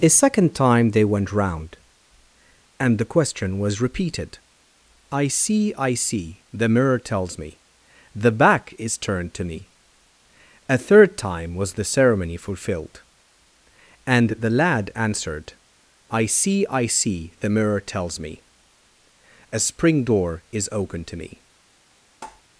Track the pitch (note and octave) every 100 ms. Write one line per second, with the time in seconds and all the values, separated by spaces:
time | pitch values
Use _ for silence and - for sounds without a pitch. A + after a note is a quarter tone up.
0 | E3 - C#4 - E3+ - C3 A#2+ A#2 G#2+
1 | G#2 G#2 G2 G#2 F#2+ D#2+ D#2+ - _ _
2 | _ _ _ _ _ _ _ _ B2+ A2
3 | A2+ E3+ C#3+ - F#2+ F#2+ G2+ G2+ B2 -
4 | F3 - E2 - _ _ _ _ _ _
5 | _ C#3 C#3+ - - G#3+ G#3 - C3+ B2
6 | - A2 E2 F2+ _ A#2 A2+ A#2 C3+ B2
7 | - G#2 F2+ - D#2 _ _ _ _ _
8 | _ G#2+ A#2 A2 E3+ E3 - - A2 -
9 | - F#2 F2 - F2+ D#2+ G2+ _ _ _
10 | _ _ _ _ _ _ - B2+ - G#3
11 | G3 - G2+ E2+ E2+ F2 G2 - G2+ -
12 | C3 G#2 E2+ E2+ - F#2+ - F2 D#2 -
13 | _ _ _ _ _ _ _ _ _ _
14 | - B2 A2+ A2 A2+ A#2+ F3 B2+ G2 A2+
15 | A2 G2+ E2 D2+ D#2 - _ _ _ _
16 | _ A2+ A2+ - G3 G3 G3 C3 A#2 -
17 | A2+ F2+ E2 _ G#2 G#2+ G#2+ G#2 - G2+
18 | F2 E2 D#2 D#2+ _ _ _ _ _ _
19 | _ _ _ _ _ A2+ - - E3+ D#3
20 | A#2+ G#2 F2 D#2+ _ A2 G2+ G#2 F#2+ F2+
21 | E2 E2+ - - _ _ _ _ _ _
22 | _ _ - _ _